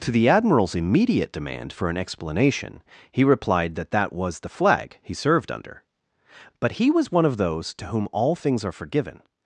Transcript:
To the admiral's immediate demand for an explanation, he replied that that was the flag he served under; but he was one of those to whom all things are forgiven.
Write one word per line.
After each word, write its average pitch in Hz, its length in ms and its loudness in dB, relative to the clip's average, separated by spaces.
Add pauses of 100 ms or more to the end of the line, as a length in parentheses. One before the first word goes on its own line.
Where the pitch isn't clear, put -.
To 135 100 -4
the 117 160 4
admiral's 160 460 4
immediate 113 580 2
demand 69 400 -8
for - 160 -4
an 82 80 -2
explanation, 92 840 -2 (300)
he 127 120 0
replied 92 520 2
that 85 160 -8
that 101 200 0
was 90 280 -4
the - 100 -12
flag - 540 0
he - 100 -10
served 143 380 0
under; - 320 -12 (760)
but 120 140 0
he 247 160 2
was 320 220 2
one 175 120 4
of 139 140 2
those 85 380 -2
to - 100 -12
whom 104 260 -2
all 127 240 0
things 123 300 -2
are 98 60 -4
forgiven. 87 500 -6 (240)